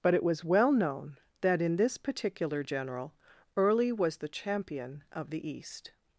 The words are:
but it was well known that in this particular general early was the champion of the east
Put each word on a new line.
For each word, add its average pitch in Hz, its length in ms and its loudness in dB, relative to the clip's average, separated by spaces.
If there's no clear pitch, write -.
but 180 120 6
it - 80 2
was 170 200 0
well 202 280 4
known 147 480 0
that 180 200 2
in 170 140 2
this 214 240 0
particular 147 640 -4
general 131 500 -6
early 220 360 4
was 190 260 0
the 151 120 -8
champion 147 840 -6
of 156 180 -8
the 156 180 -6
east - 460 -12